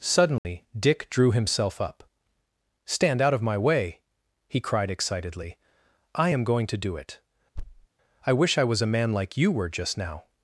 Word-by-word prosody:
Suddenly 115 - +2
Dick 145 +8 +2
drew 125 -1 +4
himself 110 -5 0
up. - - -7 0.8
"Stand 130 - +2
out 140 +1 +4
of 125 - 0
my 110 -2 -1
way!" 100 - +1 0.5
he - - -2
cried 100 -3 -1
excitedly, 90 -2 -5 0.6
"I 160 +2 +2
am 135 -8 +1
going 120 -1 0
to 105 0 -5
do 95 -5 -4
it. 70 - -14 1.1
I 130 - +4
wish 165 +3 +3
I - - +5
was 115 -2 +1
a 115 0 +1
man 115 0 +1
like 100 +4 -3
you 190 +7 +4
were 90 - -3
just 90 +1 -3
now!" - - -8
115 Hz, 170 wpm, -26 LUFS, 95-135 Hz, 1.1 s, I